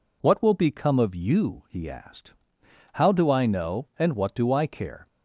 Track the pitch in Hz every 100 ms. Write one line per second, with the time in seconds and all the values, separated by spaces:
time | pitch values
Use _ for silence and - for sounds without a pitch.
0 | _ _ 143 202 220 196 165 - 147 131
1 | 110 90 90 185 156 67 _ 92 80 62
2 | - - - _ _ _ _ _ _ -
3 | 165 180 160 131 123 95 82 98 - -
4 | 170 117 98 - 120 135 156 - 98 -
5 | - _